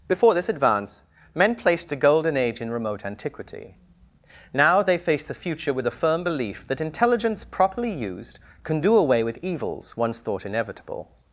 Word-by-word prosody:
Before 190 Hz, +5 st, +5 dB
this 175 Hz, +4 st, -2 dB
advance 105 Hz, -, 0 dB, 0.3 s
men 200 Hz, +8 st, +4 dB
placed 170 Hz, -6 st, 0 dB
a -, -, -1 dB
golden 155 Hz, +3 st, +4 dB
age 120 Hz, -3 st, -1 dB
in 115 Hz, 0 st, -6 dB
remote 110 Hz, -3 st, -5 dB
antiquity. 100 Hz, +2 st, -10 dB, 0.8 s
Now 155 Hz, +8 st, +6 dB
they 185 Hz, -3 st, +3 dB
face 155 Hz, -4 st, 0 dB
the -, -, -9 dB
future 160 Hz, -4 st, -4 dB
with 130 Hz, -2 st, -3 dB
a -, -, +1 dB
firm 165 Hz, +1 st, 0 dB
belief 120 Hz, -, -4 dB
that 135 Hz, -, -4 dB
intelligence 225 Hz, +6 st, +1 dB
properly 195 Hz, +5 st, 0 dB
used 110 Hz, -, -9 dB, 0.2 s
can 155 Hz, -1 st, -2 dB
do 210 Hz, +7 st, +5 dB
away 130 Hz, -, +4 dB
with 115 Hz, 0 st, -5 dB
evils 180 Hz, -4 st, -6 dB
once 115 Hz, 0 st, -2 dB
thought 110 Hz, -, -6 dB
inevitable. 110 Hz, +1 st, -6 dB
155 Hz, 170 wpm, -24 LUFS, 115-180 Hz, 0.8 s, Now